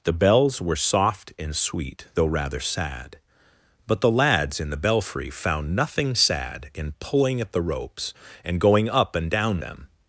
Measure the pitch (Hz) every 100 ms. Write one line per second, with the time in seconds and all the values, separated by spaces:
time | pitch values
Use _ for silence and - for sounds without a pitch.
0 | - 82 98 117 139 131 87 76 - 101
1 | 101 107 - - 78 76 - 90 - -
2 | - - 80 78 71 64 - - 78 62
3 | 64 - _ _ _ _ _ _ - 107
4 | 120 117 147 95 71 - 76 73 101 110
5 | - 67 67 67 92 76 76 95 156 -
6 | 139 123 - 73 62 - - - 76 -
7 | - 139 131 127 107 90 85 65 62 -
8 | - - - - 87 87 104 104 110 131
9 | - 85 85 107 110 92 60 - - _